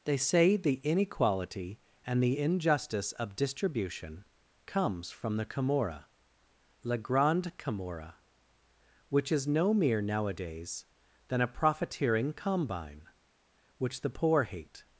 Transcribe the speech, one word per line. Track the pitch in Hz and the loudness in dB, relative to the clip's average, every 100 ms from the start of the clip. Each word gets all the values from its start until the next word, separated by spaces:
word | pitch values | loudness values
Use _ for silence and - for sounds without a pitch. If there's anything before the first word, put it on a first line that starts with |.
They | - 139 | 0 0
say | - 175 170 208 | 2 6 6 4
the | 165 131 | 2 0
inequality | 147 175 196 - 117 95 90 101 90 104 _ _ | 0 0 0 2 2 2 -4 -6 -8 -10 _ _
and | - 123 | -2 2
the | 123 139 | 2 2
injustice | 147 180 160 147 - 104 95 | 0 0 2 0 0 -4 -4
of | - 110 98 | -6 -8 -2
distribution | 139 - 190 131 92 - 78 82 - _ _ _ - | -4 -2 -2 -2 -4 -6 -10 -12 -18 _ _ _ -6
comes | 196 170 87 85 | -2 0 -2 -8
from | - 113 107 | -6 -4 -2
the | |
Camorra | 107 - 131 143 101 73 - _ _ _ _ _ _ _ | -2 -2 0 0 0 -4 -16 _ _ _ _ _ _ _
la | 120 120 | -4 -4
grande | 107 131 147 170 175 - | 0 2 4 2 -2 -8
Camorra | - 101 90 85 78 - _ _ _ _ _ _ _ _ _ | -6 -4 -6 -8 -10 -18 _ _ _ _ _ _ _ _ _
which | 143 139 | 0 2
is | 151 135 | 0 2
no | 151 185 | 2 4
mere | 220 151 110 | 4 4 2
nowadays | 104 107 104 92 87 80 85 - - _ _ _ _ | 2 0 0 -2 -6 -8 -10 -12 -16 _ _ _ _
than | 127 | 0
a | 123 | 0
profiteering | - 156 151 175 - 131 110 135 | 2 2 2 -6 0 2 2 0
combine, | - 196 190 135 90 78 73 76 _ _ _ _ _ _ _ | -2 -2 0 0 -4 -8 -14 -20 _ _ _ _ _ _ _
which | 123 - | -6 -4
the | 135 | -6
poor | - 165 156 | 0 2 2
hate. | 117 87 76 - - | 2 -6 -12 -20 -20